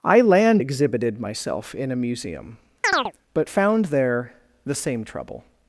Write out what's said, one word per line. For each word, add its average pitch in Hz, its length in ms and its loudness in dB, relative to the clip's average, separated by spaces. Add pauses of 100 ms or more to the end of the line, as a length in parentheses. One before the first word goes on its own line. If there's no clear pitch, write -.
I 220 180 6
land 214 420 6
exhibited 123 600 0
myself 104 540 -8
in 131 180 -6
a 127 40 -4
museum, 120 640 -6 (760)
but 160 160 0
found 208 380 2
there 127 460 0 (320)
the 139 120 -4
same 120 280 -6
trouble. - 400 -12 (240)